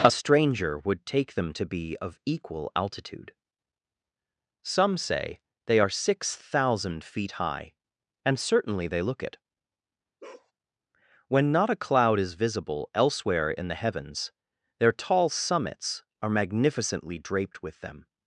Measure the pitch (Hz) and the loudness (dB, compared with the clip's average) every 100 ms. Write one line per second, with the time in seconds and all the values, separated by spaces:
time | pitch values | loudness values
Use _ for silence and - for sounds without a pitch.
0 | 120 - - 147 151 113 85 73 98 95 | 6 4 4 6 6 2 -2 -2 -2 -2
1 | - 135 139 - 82 - 92 90 82 80 | 0 -2 0 -2 -4 -4 -4 -4 -6 -6
2 | 95 - - 160 - 80 73 - 101 - | -8 -6 -6 -4 -6 -8 -4 -4 -4 -8
3 | - - - _ _ _ _ _ _ _ | -14 -16 -18 _ _ _ _ _ _ _
4 | _ _ _ _ _ _ - - 202 180 | _ _ _ _ _ _ -4 2 2 2
5 | - 71 - - _ _ - 113 98 - | -2 -2 -4 -10 _ _ 2 4 4 2
6 | - 196 - - - 147 131 110 98 80 | -2 -2 -4 -10 -4 0 2 0 -2 -6
7 | - - 98 - 85 71 78 _ _ _ | -6 -6 -6 -4 -4 -4 -10 _ _ _
8 | _ _ - 135 - 226 - 101 87 87 | _ _ -2 -2 0 0 0 -4 -2 -2
9 | 95 131 - - _ _ _ _ _ _ | -2 -4 -8 -10 _ _ _ _ _ _
10 | _ _ - - _ _ _ _ _ _ | _ _ -20 -20 _ _ _ _ _ _
11 | _ _ _ 135 147 160 220 226 - 131 | _ _ _ 2 4 2 2 -2 2 4
12 | 117 107 92 85 113 107 80 73 - 104 | 4 2 0 -2 -2 -2 -4 -6 -4 2
13 | 135 - 107 87 78 78 90 85 110 85 | 2 2 -2 0 0 -2 -4 -2 -2 -4
14 | 71 73 - _ _ _ _ _ 117 - | -10 -12 -12 _ _ _ _ _ 2 2
15 | - 185 170 - - 170 92 - - - | 0 2 2 0 -2 0 -2 -6 -10 -10
16 | _ _ 107 107 95 110 143 131 107 87 | _ _ -2 0 0 2 2 2 -4 -6
17 | 82 85 - 95 98 - 82 - - 73 | -6 -10 -4 -2 -2 -6 -12 -10 -16 -16
18 | 71 _ | -20 _